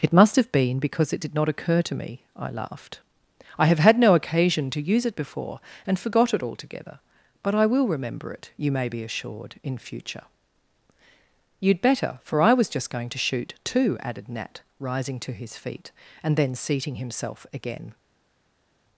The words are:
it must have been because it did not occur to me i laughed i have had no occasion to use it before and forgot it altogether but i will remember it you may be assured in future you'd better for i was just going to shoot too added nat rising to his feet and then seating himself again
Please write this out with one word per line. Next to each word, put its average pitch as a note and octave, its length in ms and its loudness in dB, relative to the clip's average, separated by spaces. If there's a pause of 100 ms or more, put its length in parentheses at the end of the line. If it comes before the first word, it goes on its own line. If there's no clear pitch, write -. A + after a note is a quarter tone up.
it D3+ 120 0
must G3 220 8
have B3+ 160 2
been C3 280 2
because D3 340 0
it - 80 -6
did D3 140 -8
not D3+ 160 0
occur E3+ 320 0
to - 120 -4
me A#2+ 300 -8 (100)
i - 140 -8
laughed - 540 -10 (560)
i D#3+ 80 6
have D#3+ 140 4
had A3 180 8
no A3+ 160 8
occasion E3 560 2
to D3 120 -4
use G#3+ 220 0
it A#3 100 -4
before C3 460 -8 (260)
and F#3+ 140 0
forgot A#3 340 2
it G3 80 -2
altogether - 580 -10 (420)
but G3+ 120 -2
i G#3+ 120 4
will B3+ 200 2
remember C3 460 -4
it - 240 -16
you D3 160 0
may C3 160 0
be A2+ 160 -6
assured A2 580 -10
in C3 160 -6
future - 460 -12 (1400)
you'd F#3+ 220 2
better D3 400 0
for D3+ 180 -2
i G3+ 140 6
was B3 160 2
just - 200 -6
going A#2+ 200 -6
to - 140 -6
shoot - 320 -4 (100)
too A#3+ 340 0
added A2+ 300 -8
nat A#2 320 -10 (180)
rising C3 400 -4
to B2+ 140 -8
his G#2+ 240 -12
feet - 340 -10 (320)
and D#3 140 2
then C3 180 2
seating C#3 400 -4
himself A#2 560 -8
again A2+ 420 -10 (1040)